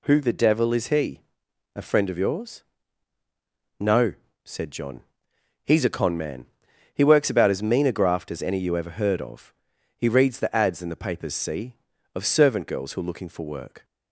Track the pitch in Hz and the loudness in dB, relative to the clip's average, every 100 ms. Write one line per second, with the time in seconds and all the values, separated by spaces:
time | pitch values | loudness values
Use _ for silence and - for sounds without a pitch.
0 | - 147 135 92 113 107 117 120 - 151 | 4 2 2 2 2 4 2 0 0 -2
1 | 113 - _ _ _ _ _ 104 - 110 | -2 -8 _ _ _ _ _ -14 0 0
2 | 98 87 98 165 233 - _ _ _ _ | 0 0 -2 -2 -10 -18 _ _ _ _
3 | _ _ _ _ _ _ _ _ 104 113 | _ _ _ _ _ _ _ _ 2 2
4 | 117 - _ _ - - 80 - 71 58 | 2 -4 _ _ -16 -10 -10 -8 -10 -12
5 | _ _ _ _ _ _ - 156 123 - | _ _ _ _ _ _ 0 2 2 0
6 | 92 85 78 65 60 _ _ _ _ - | 0 0 -6 -8 -16 _ _ _ _ 2
7 | 143 151 - 117 104 95 107 123 143 107 | 6 6 4 2 4 2 0 2 2 2
8 | 95 90 - 85 80 95 90 85 85 82 | 2 0 -4 -6 -4 -2 -2 -2 -4 -2
9 | 104 92 60 57 - _ _ _ _ _ | -2 -2 -6 -14 -20 _ _ _ _ _
10 | 120 123 135 120 - 113 104 85 85 82 | 2 4 2 0 -2 0 0 -2 -8 -6
11 | 107 85 78 - - 80 123 _ _ _ | -6 -6 -8 -8 -6 -6 -8 _ _ _
12 | _ 95 - - 143 110 80 71 67 - | _ -8 -2 4 4 4 -4 -6 -6 -6
13 | 87 85 87 - 78 71 58 - _ _ | -6 -8 -10 -8 -8 -8 -10 -18 _ _
14 | _ | _